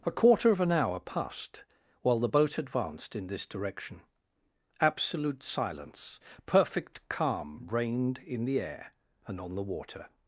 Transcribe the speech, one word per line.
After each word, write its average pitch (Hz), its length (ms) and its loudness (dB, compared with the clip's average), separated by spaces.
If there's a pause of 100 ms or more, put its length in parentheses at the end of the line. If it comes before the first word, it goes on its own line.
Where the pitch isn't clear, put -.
A 165 80 0
quarter 233 380 6
of 190 100 4
an 175 120 4
hour 117 280 2
passed - 640 -8 (380)
while 123 160 4
the 117 100 2
boat 147 320 4
advanced 101 600 -6
in 95 100 -6
this 95 180 -6
direction. 95 560 -8 (760)
Absolute 151 640 0
silence, - 760 -6 (240)
perfect - 640 2
calm 87 600 -2
reigned 120 500 0
in 120 260 -4
the 131 160 0
air 76 320 -8 (340)
and 95 140 -6
on 90 140 -8
the 98 60 -2
water. 95 480 -8 (180)